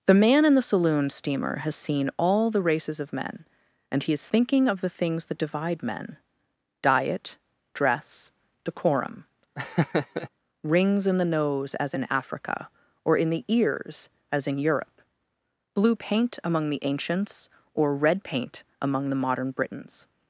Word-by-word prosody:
The 190 - +10
man 245 +10 +7
in 295 -3 +8
the 265 - +6
saloon 165 - +2
steamer 140 0 -2
has 155 0 -3
seen 140 -3 -1
all 200 +6 +3
the 210 -3 +1
races 155 -2 0
of 145 -1 -7
men, - - -7 0.5
and 135 - 0
he 155 - 0
is 145 - -5
thinking 255 +4 +3
of 195 -2 -1
the 185 - -1
things 165 -2 -3
that 160 - -7
divide 160 +1 -4
men - - -7 0.6
diet, - - +2 0.4
dress, - - -1 0.3
decorum, - - -1 1.4
rings 195 +5 +3
in 185 -1 +3
the 180 - +3
nose 145 -4 -1
as 145 -1 -3
in 135 - -2
Africa, 135 -1 -4 0.3
or 160 - +4
in 160 - +2
the 165 - -2
ears 220 -8 0 0.2
as 145 -1 0
in 140 -1 -2
Europe, 150 -1 -1 0.7
blue 225 +3 +4
paint 220 +3 -1
among 160 -3 0
the 145 - -2
ancients, 170 +8 -3 0.2
or 145 -2 +2
red 155 +7 +3
paint 130 -7 -5 0.2
among 140 0 -1
the 135 - -1
modern 130 0 -1
Britons. 130 - -7
160 Hz, 155 wpm, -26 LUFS, 145-195 Hz, 1.4 s, The